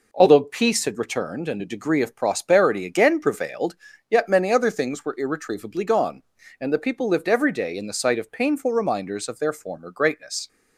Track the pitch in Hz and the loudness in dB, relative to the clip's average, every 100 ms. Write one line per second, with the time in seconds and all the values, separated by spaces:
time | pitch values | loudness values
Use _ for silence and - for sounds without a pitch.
0 | _ - 156 147 139 - 233 220 - 110 | _ 4 8 8 6 0 0 0 -4 -4
1 | 110 127 82 110 165 104 95 113 139 156 | -6 -4 -6 -6 -6 -8 -8 -8 0 0
2 | 123 _ 113 - - 185 170 101 92 175 | 0 _ -2 -2 2 4 4 0 -4 2
3 | 262 330 151 - 80 - 170 - - - | 2 4 -2 -2 -8 -4 -6 -6 -20 -20
4 | _ 226 233 190 185 247 233 - 127 143 | _ 0 4 0 4 2 2 -2 -4 -4
5 | - - 135 156 - 104 110 160 196 220 | -8 -6 -4 -6 -6 -8 -6 -6 0 2
6 | 90 67 _ _ - - 135 151 262 254 | 0 -4 _ _ -20 -8 -2 -2 -2 -4
7 | 240 170 175 240 285 151 87 90 104 - | -2 0 2 2 2 0 -4 -6 -8 -2
8 | 127 117 107 - 269 285 254 233 190 104 | 0 0 -4 -4 -2 0 -2 0 0 -2
9 | 92 101 113 117 151 147 95 82 85 90 | -4 -8 -8 -4 -4 -4 -12 -12 -14 -2
10 | 151 - - - - _ _ | -2 -2 -12 -12 -12 _ _